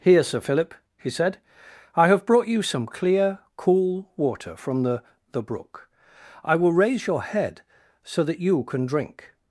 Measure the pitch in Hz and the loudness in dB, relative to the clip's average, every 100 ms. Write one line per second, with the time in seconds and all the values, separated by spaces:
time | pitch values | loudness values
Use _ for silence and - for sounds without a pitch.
0 | 180 180 139 120 - 143 165 - _ _ | 6 6 4 -4 -2 -2 -2 -10 _ _
1 | 135 - 170 - _ _ - - _ - | -8 -2 -4 -4 _ _ -20 -20 _ 2
2 | 165 196 - 240 226 226 196 139 113 - | 4 4 4 2 2 -4 -2 -4 -6 -4
3 | 180 190 196 190 _ - - 185 185 185 | 0 2 0 -4 _ -4 2 2 2 -4
4 | 190 - 143 104 - 82 - 131 123 120 | -10 -2 -2 -2 -12 -10 -4 -2 -2 -2
5 | _ _ _ 123 110 110 - - - _ | _ _ _ -8 -6 -10 -10 -20 -20 _
6 | _ - - - - 165 175 170 214 254 | _ -20 -20 -14 -2 2 2 4 2 0
7 | - 151 - 214 120 82 _ _ _ _ | -2 -4 -2 -4 -4 -8 _ _ _ _
8 | - - 156 165 180 165 120 135 127 151 | -6 -2 -2 -2 0 0 0 -4 -2 -2
9 | - - - _ _ | -4 -14 -20 _ _